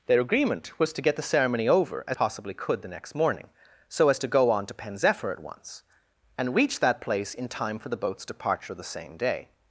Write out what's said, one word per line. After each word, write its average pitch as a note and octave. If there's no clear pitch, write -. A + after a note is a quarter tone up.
Their B2
agreement D#3+
was D#3+
to -
get D3
the -
ceremony B2
over D3+
as C3
possibly G#2+
could A2+
the G2+
next F2
morning, C#3+
so D#3
as C3+
to C3
go B2+
on G2+
to -
Pen G2+
zephyr F3+
at -
once, -
and B2+
reach C#4
that B2+
place G#2
in B2+
time G#2+
for C3
the A#2
boat's G2
departure G2
the F2
same D#2+
day. G2